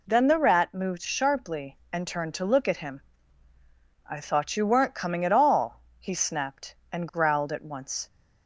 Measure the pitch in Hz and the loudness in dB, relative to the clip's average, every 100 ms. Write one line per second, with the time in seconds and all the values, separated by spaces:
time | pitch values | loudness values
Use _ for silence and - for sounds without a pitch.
0 | - 226 262 320 269 175 175 190 190 175 | 2 4 4 4 6 4 2 -2 -4 -4
1 | - - 269 285 208 156 139 - _ 175 | -6 -2 0 0 -4 -8 -8 -16 _ -6
2 | 180 175 160 - 190 269 214 170 147 135 | -4 -4 -6 -4 2 2 2 -4 -8 -12
3 | _ _ _ _ _ _ - _ _ _ | _ _ _ _ _ _ -20 _ _ _
4 | - 147 - 151 151 214 208 247 269 - | -12 -12 0 0 0 -2 2 2 2 -2
5 | 180 175 175 220 294 185 120 - - _ | -4 -2 2 4 4 4 0 -8 -20 _
6 | - 180 - 156 139 _ - _ _ 175 | -8 -4 -4 -4 -6 _ -20 _ _ -8
7 | 165 170 156 147 147 151 156 139 - - | -6 0 2 2 0 -6 -8 -12 -8 -10
8 | - _ _ _ | -10 _ _ _